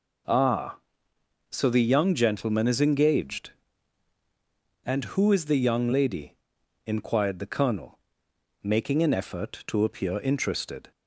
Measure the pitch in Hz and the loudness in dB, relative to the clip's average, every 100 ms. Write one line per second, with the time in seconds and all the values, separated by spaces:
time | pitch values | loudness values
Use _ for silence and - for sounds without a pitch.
0 | _ _ - 120 135 95 65 - _ _ | _ _ 0 2 2 0 -4 -14 _ _
1 | _ _ _ _ _ - 131 120 117 135 | _ _ _ _ _ -2 2 2 4 2
2 | 185 147 113 104 113 107 117 120 147 139 | 2 2 2 0 -2 0 0 2 0 4
3 | 151 139 71 - - _ _ _ _ _ | 2 2 -2 -12 -14 _ _ _ _ _
4 | _ _ _ _ _ _ _ _ - 135 | _ _ _ _ _ _ _ _ -4 -4
5 | 107 - 208 202 151 143 123 120 120 135 | -2 0 2 2 2 2 2 2 0 0
6 | 135 90 71 _ _ _ _ _ - 107 | 0 -2 -10 _ _ _ _ _ -6 -6
7 | - 110 101 92 98 - 139 101 64 _ | 0 0 0 -2 -6 -2 0 0 -8 _
8 | _ _ _ _ _ _ 101 107 113 143 | _ _ _ _ _ _ -2 0 0 0
9 | 165 117 - 87 98 - - 107 107 - | 2 0 -2 -8 -8 -10 -4 0 0 0
10 | 92 98 131 139 - 87 - 67 - _ | -4 -2 -2 -2 -2 -4 -8 -12 -16 _